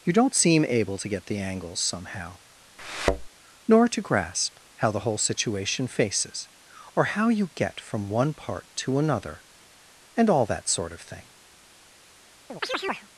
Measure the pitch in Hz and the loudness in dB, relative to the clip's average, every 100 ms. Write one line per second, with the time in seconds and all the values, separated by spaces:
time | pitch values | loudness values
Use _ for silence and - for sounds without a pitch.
0 | - 185 262 - 175 160 151 120 98 98 | 4 4 4 4 6 6 4 2 0 -4
1 | 104 98 - 104 95 95 85 90 - 90 | -4 -6 -4 -4 -4 -6 -8 -4 -4 -4
2 | 92 - 85 85 - - - - - - | -10 -10 -12 -14 -20 -20 -20 -18 -12 0
3 | - - - - - - - 220 233 - | 0 0 -6 -16 -20 -8 6 8 8 2
4 | 190 110 82 - - - - - 113 104 | 0 0 0 -4 -6 -6 -20 0 0 2
5 | 110 107 - 113 - 101 98 - 127 - | -2 -2 -2 -2 -2 -2 -4 -4 -4 0
6 | 110 - - - - - - - - - | 0 0 -6 -10 -14 -20 -20 -20 -6 0
7 | 147 202 226 214 190 - 92 - - 107 | 0 2 2 2 -2 -2 -4 -4 -8 -6
8 | 101 107 143 151 - 92 - - - 135 | -2 0 0 -2 -8 -10 -10 -8 -2 0
9 | 156 117 76 76 - - - - - - | 0 -2 -6 -14 -20 -20 -20 -20 -20 -20
10 | - - 226 156 113 87 - - 82 87 | -8 2 4 4 2 -2 -2 -4 -4 -10
11 | - - - - - - - - - - | -14 -18 -18 -20 -20 -20 -20 -20 -20 -20
12 | - - - - - 226 - 415 381 220 | -20 -20 -20 -20 -16 -10 -6 -4 -4 -8
13 | - | -10